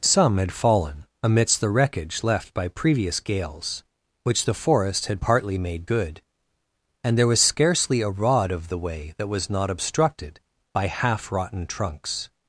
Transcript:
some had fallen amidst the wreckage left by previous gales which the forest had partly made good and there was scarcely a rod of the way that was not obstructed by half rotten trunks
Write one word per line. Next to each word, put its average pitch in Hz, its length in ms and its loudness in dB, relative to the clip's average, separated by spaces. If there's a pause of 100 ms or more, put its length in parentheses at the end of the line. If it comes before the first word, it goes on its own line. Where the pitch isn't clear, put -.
some 123 380 4
had 95 120 0
fallen 80 540 0 (160)
amidst 113 400 4
the 107 80 0
wreckage 101 540 0
left 110 320 -2
by 90 140 -2
previous 117 520 0
gales 82 640 -6 (400)
which - 220 2
the 110 80 2
forest 101 540 2
had 98 140 -4
partly 101 380 2
made 85 300 -4
good 90 360 -2 (840)
and 117 120 2
there 120 100 6
was 117 140 4
scarcely 147 600 2
a 107 100 -2
rod 104 400 2
of 85 180 -6
the 90 100 -4
way 80 400 -8
that 104 100 -6
was 101 200 -4
not 98 220 -2
obstructed 95 720 -2 (320)
by 98 140 0
half 113 440 -4
rotten 92 360 -4
trunks - 600 -8 (200)